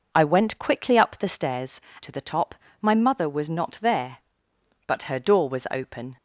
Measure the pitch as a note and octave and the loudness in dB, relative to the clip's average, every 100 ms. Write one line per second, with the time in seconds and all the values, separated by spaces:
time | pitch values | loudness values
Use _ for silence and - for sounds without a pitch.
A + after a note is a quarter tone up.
0 | _ D#3+ D3+ F3+ A3 - - D4 - A#3 | _ 2 4 4 2 -2 -2 -2 4 4
1 | - - G3 - C#3+ B2+ C3 - - - | 4 0 -6 -4 -4 -4 -8 -12 -18 -18
2 | - C#3 - D#3 - - _ _ G#3+ A3 | -12 -12 -4 -4 -4 -6 _ _ 2 4
3 | A#3+ C4+ D#3 C#3+ D3+ E3 E3 - A3+ F#3 | 2 0 -2 -2 -4 -4 -6 -2 -2 -2
4 | B2+ C3 _ _ _ _ _ _ - A2+ | -4 -12 _ _ _ _ _ _ -6 -4
5 | - C3 C3 G3+ C#3 B2+ - C3 C3 - | -2 -4 4 4 4 -2 -4 -6 -6 -12
6 | B2 B2+ | -12 -12